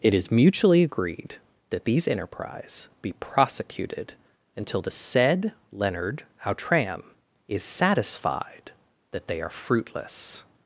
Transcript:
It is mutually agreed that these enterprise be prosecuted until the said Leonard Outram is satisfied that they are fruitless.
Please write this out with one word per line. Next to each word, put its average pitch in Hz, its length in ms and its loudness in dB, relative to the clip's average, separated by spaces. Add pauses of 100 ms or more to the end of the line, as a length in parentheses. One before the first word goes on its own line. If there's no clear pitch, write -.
It 104 140 4
is 90 160 2
mutually 175 500 6
agreed 92 540 -4 (340)
that 92 160 -6
these 127 220 2
enterprise - 840 -6 (140)
be 98 100 -6
prosecuted - 1000 -2 (400)
until - 260 -4
the - 100 -4
said 170 640 2 (180)
Leonard 98 520 -4 (220)
Outram 101 580 -2 (440)
is 101 160 -2
satisfied - 1080 0 (400)
that - 160 -8
they 82 140 -4
are 80 80 -6
fruitless. - 920 -2 (220)